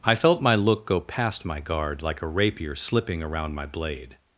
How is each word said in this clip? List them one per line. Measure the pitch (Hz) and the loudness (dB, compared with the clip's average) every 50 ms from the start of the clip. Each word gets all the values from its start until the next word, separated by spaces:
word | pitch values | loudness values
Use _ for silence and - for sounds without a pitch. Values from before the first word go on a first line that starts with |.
| - | 4
I | 113 | 2
felt | 113 - - 160 175 170 | 2 6 6 4 4 6
my | 139 127 113 | 4 4 4
look | 104 101 110 110 107 - | 6 6 4 2 2 2
go | - 98 87 | 0 0 0
past | - - - - 120 110 - - - | 0 -4 -4 -2 -2 -2 -2 -4 -8
my | 85 78 76 | -6 -8 -6
guard | 73 - 82 78 76 76 76 71 | -4 -2 -2 -2 -2 -4 -4 -4
like | 78 80 78 - | -4 -4 -4 -4
a | 85 | -6
rapier | 80 80 95 104 104 104 - 82 73 71 | -4 0 2 2 2 0 -2 -8 -8 -6
slipping | - - - 117 117 110 - 90 82 | -6 -4 0 0 0 0 0 -4 -4
around | 80 76 80 80 78 78 76 | -4 -4 -4 -4 -4 -4 -4
my | 73 73 | -6 -8
blade. | 71 73 82 80 78 73 - - 64 - _ _ _ _ | -8 -6 -6 -6 -6 -6 -8 -12 -18 -20 _ _ _ _